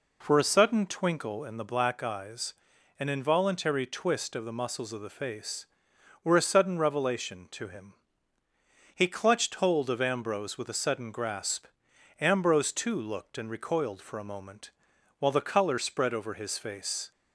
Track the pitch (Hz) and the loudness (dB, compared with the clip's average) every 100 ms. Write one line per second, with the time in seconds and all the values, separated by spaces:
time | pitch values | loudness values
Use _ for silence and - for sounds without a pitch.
0 | _ _ - 147 139 196 226 226 196 - | _ _ 4 4 6 6 6 4 -2 -2
1 | 180 160 117 104 139 113 104 120 123 - | -2 -2 -6 -8 -8 -10 -4 0 0 0
2 | 123 101 98 120 - _ _ _ _ _ | -6 -6 -10 -10 -10 _ _ _ _ _
3 | 139 139 131 165 196 180 160 139 127 - | -4 -2 2 2 2 0 0 0 -2 -4
4 | 180 139 - 127 113 117 123 - 110 110 | -2 -2 -2 -8 -6 -6 -6 -6 -8 -8
5 | 101 - 135 107 - - - _ _ _ | -10 -8 -8 -8 -10 -12 -14 _ _ _
6 | - - 165 170 - 190 190 175 151 147 | -20 -8 4 4 6 4 4 2 2 2
7 | 131 120 - 90 90 - 107 98 98 _ | 0 -2 -6 -10 -16 -12 -12 -12 -18 _
8 | _ _ _ _ _ _ _ _ _ - | _ _ _ _ _ _ _ _ _ 0
9 | 180 - 220 233 - - 185 165 127 120 | 0 4 4 4 0 2 4 4 2 0
10 | 127 127 113 104 104 - 117 110 - 135 | 0 0 -2 -4 -6 -8 -6 -2 -2 -2
11 | 117 107 113 101 - - _ _ _ _ | -4 -6 -4 -4 -4 -6 _ _ _ _
12 | _ _ 151 190 175 151 131 - 233 202 | _ _ 2 4 4 4 2 -2 -4 -4
13 | 107 101 - - 113 110 - 165 127 98 | -4 -6 -6 -10 -8 -8 -2 -2 -2 -6
14 | - 110 104 101 98 104 - _ _ _ | -10 -10 -8 -10 -12 -18 -20 _ _ _
15 | _ _ 139 143 - 202 185 123 - - | _ _ 2 2 2 2 2 -2 -2 0
16 | 127 117 107 98 104 - 113 101 - - | 0 0 -6 -8 -8 -8 -8 -10 -8 -8
17 | - _ _ | -8 _ _